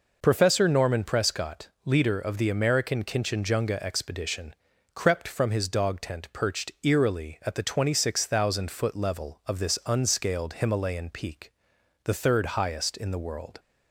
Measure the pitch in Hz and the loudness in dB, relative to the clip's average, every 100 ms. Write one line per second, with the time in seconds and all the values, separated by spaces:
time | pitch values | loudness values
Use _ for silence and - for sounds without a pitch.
0 | _ _ - - 180 - 185 139 131 120 | _ _ 2 6 6 6 4 6 4 2
1 | 101 120 110 - 78 76 - _ 135 143 | 2 0 0 -2 -6 -8 -18 _ 0 2
2 | 127 98 - 104 110 101 110 127 - 123 | 4 2 -2 0 0 2 2 2 0 -4
3 | 104 127 120 110 101 113 113 98 92 - | -2 -4 -2 -2 0 0 0 -2 -4 -6
4 | - 92 78 - 80 - _ _ _ - | -6 -8 -6 -8 -10 -18 _ _ _ 0
5 | 170 170 - - 120 110 92 104 98 92 | 2 2 -4 -2 0 0 0 0 -2 -4
6 | - 85 - - 107 - - _ 147 147 | -8 -10 -10 -4 -2 -2 -10 _ 0 2
7 | 123 87 78 - - - 107 - 139 151 | 2 0 -8 -8 -6 -4 -2 0 0 0
8 | 120 - - 110 104 98 92 - 120 101 | 0 -2 0 2 2 0 -4 -4 -4 -2
9 | 98 85 76 - - 95 92 - - 120 | -4 -2 -8 -10 -6 -4 -2 -2 0 0
10 | 123 - 101 87 85 - 117 104 95 87 | 2 0 0 -2 -4 -2 0 0 0 -4
11 | 85 - 95 78 - _ _ _ _ _ | -8 -8 -10 -10 -20 _ _ _ _ _
12 | - 104 135 120 90 - 92 78 - - | -4 0 2 2 2 0 -2 -2 -6 -4
13 | 104 92 82 78 - - _ _ _ | -4 -4 -4 -8 -10 -16 _ _ _